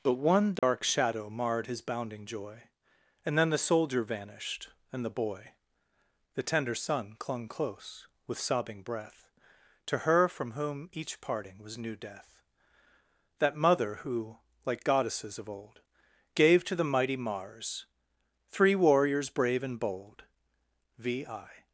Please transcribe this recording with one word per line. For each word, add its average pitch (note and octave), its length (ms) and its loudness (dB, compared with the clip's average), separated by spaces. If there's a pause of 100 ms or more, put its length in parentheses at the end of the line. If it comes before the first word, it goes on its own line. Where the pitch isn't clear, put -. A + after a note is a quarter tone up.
But B2+ 100 2
one F#3 400 4
dark B2+ 300 0
shadow A2+ 460 0
marred A#2 380 -2
his A#2+ 140 -6
bounding A2+ 440 -6
joy; G#2 380 -10 (600)
And D3+ 140 0
then D#3+ 140 4
the D#3 60 2
soldier C#3+ 460 2
vanished, G#2 680 -8 (220)
and B2+ 140 -6
the A2 60 -2
boy, G#2+ 400 -4 (840)
The C3+ 100 -4
tender C#3 300 0
son, A2 460 -4
clung A#2+ 280 -6
close, - 600 -8 (180)
with A#2+ 140 -6
sobbing A2+ 420 -2
breath, G#2+ 480 -8 (580)
To C#3 120 -2
her E3+ 280 4
from C3 240 -8
whom D3 400 -6
each - 300 -10
parting G2+ 380 -6
was G#2+ 180 -12
new A2+ 180 -6
death; G2+ 460 -16 (960)
That D3 180 2
mother D3+ 400 2
who A2+ 440 -6 (260)
like B2 180 -2
goddesses B2 540 0
of G2+ 100 -12
old, G#2 340 -14 (520)
Gave E3+ 320 8
to F#3+ 100 -4
the E3 80 0
mighty C3+ 340 2
Mars, A2 680 -8 (640)
three G3 240 4
warriors C#3+ 560 6
brave B2+ 340 2
and B2+ 160 -6
bold, G#2 460 -6 (760)
V B2 280 -4
I. G#2 380 -14 (100)